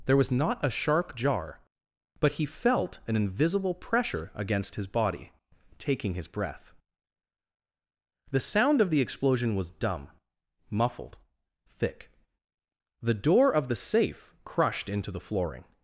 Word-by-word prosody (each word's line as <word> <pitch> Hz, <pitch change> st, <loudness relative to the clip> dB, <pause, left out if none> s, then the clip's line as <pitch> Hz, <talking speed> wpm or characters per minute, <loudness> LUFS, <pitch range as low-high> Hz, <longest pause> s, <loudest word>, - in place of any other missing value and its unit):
There 135 Hz, +1 st, +5 dB
was 135 Hz, -1 st, +3 dB
not 140 Hz, +6 st, +1 dB
a -, -, +3 dB
sharp 150 Hz, +7 st, +1 dB
jar, 135 Hz, +3 st, -2 dB, 0.6 s
but 150 Hz, -, +4 dB
he 155 Hz, -, -1 dB
felt 185 Hz, -, 0 dB
an 115 Hz, -, 0 dB
invisible 160 Hz, -, +1 dB
pressure 235 Hz, +7 st, -1 dB
against 100 Hz, -1 st, -2 dB
his 100 Hz, -2 st, -5 dB
body, 100 Hz, -3 st, -1 dB, 0.5 s
taking 125 Hz, -9 st, -1 dB
his 90 Hz, -3 st, -7 dB
breath. -, -, -7 dB, 1.6 s
The 135 Hz, -, +3 dB
sound 250 Hz, -, +4 dB
of 200 Hz, -, +4 dB
the 150 Hz, -4 st, +4 dB
explosion 125 Hz, -3 st, +1 dB
was 95 Hz, -3 st, -3 dB
dumb, 70 Hz, -5 st, -4 dB, 0.6 s
muffled, 120 Hz, +3 st, -2 dB, 0.5 s
thick. -, -, -5 dB, 0.9 s
The 115 Hz, 0 st, +2 dB
door 175 Hz, -, +5 dB
of 150 Hz, -, +1 dB
the 120 Hz, -, 0 dB
safe 100 Hz, -, 0 dB
crushed -, -, 0 dB
into 100 Hz, -1 st, -3 dB
the 90 Hz, -, -7 dB
flooring. 90 Hz, -6 st, -4 dB
125 Hz, 135 wpm, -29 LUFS, 105-155 Hz, 1.6 s, There